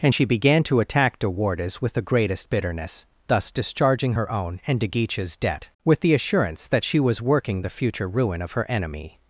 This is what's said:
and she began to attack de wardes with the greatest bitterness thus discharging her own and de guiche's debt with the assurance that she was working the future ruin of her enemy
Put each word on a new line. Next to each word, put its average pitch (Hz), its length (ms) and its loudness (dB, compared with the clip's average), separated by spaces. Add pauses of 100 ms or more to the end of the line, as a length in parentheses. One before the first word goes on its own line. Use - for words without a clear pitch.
and 143 140 4
she - 120 2
began 135 400 4
to 127 160 2
attack 127 380 0
de 110 100 0
wardes 92 540 -2
with 123 120 -2
the 120 80 -2
greatest 104 480 0
bitterness 90 560 -4 (200)
thus 110 240 2
discharging 131 640 0
her 113 180 -2
own 92 380 -4
and 127 120 0
de 110 80 0
guiche's 104 480 -2
debt - 340 -4 (140)
with 160 180 4
the 165 120 4
assurance 120 540 0
that 117 160 0
she - 160 0
was 123 220 2
working 120 400 0
the 92 80 -6
future 107 380 -4
ruin 95 340 -2
of 87 100 -8
her - 180 -4
enemy 78 600 -6